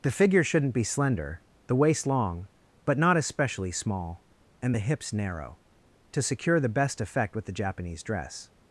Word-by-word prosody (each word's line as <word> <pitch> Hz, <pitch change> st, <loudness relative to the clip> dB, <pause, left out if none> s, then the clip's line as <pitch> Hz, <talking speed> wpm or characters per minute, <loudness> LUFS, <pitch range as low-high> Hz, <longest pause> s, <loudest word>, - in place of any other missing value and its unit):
The 140 Hz, -, +2 dB
figure 195 Hz, +2 st, +6 dB
shouldn't 140 Hz, -4 st, +2 dB
be 120 Hz, -, +1 dB
slender, 105 Hz, -, -1 dB, 0.2 s
the 125 Hz, -, +1 dB
waist 150 Hz, +1 st, +4 dB
long, 100 Hz, -9 st, -1 dB, 0.4 s
but 145 Hz, -2 st, +2 dB
not 175 Hz, +3 st, +6 dB
especially 120 Hz, -, -1 dB
small, 85 Hz, -3 st, -5 dB, 0.3 s
and 125 Hz, 0 st, 0 dB
the 115 Hz, -, 0 dB
hips 140 Hz, +6 st, -3 dB
narrow, 90 Hz, -, -6 dB, 0.5 s
to -, -, 0 dB
secure 170 Hz, 0 st, +2 dB
the 130 Hz, -6 st, +1 dB
best 140 Hz, 0 st, 0 dB
effect 110 Hz, +1 st, -2 dB
with 110 Hz, -3 st, -6 dB
the 100 Hz, -, -9 dB
Japanese 90 Hz, -3 st, -6 dB
dress. -, -, -7 dB
120 Hz, 170 wpm, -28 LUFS, 95-140 Hz, 0.5 s, figure